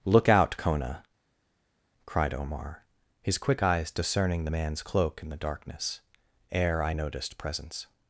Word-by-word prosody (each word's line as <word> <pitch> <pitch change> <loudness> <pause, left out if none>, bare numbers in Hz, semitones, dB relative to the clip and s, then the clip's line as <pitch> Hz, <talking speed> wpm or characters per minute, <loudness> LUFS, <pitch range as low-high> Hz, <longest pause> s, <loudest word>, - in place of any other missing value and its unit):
"Look 115 +3 +7
out, 100 -7 +7
Kona!" 70 -6 -2 1.0
cried - - 0
Omar, 70 +1 -8 0.4
his 95 -1 +1
quick 135 +1 +1
eyes 85 -4 +3
discerning 90 -4 +1
the 75 - -3
man's 75 -1 -3
cloak - - 0
in - - -9
the 75 - -8
darkness 75 -1 -5 0.5
ere 85 -3 +2
I 80 +1 0
noticed 75 -2 -5
presence. - - -6
80 Hz, 140 wpm, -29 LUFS, 75-90 Hz, 1.0 s, Look